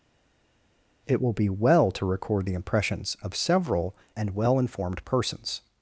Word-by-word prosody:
It - - +2
will 125 -2 +1
be 105 -1 +1
well 120 - +5
to 95 - -5
record 95 +1 -1
the 95 - -3
impressions 90 - -1
of - - -8
several 165 - +1 0.2
and 105 -3 -4
well 120 +5 +3
informed 95 -8 -3
persons. - - -2
100 Hz, 145 wpm, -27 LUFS, 95-125 Hz, 0.2 s, well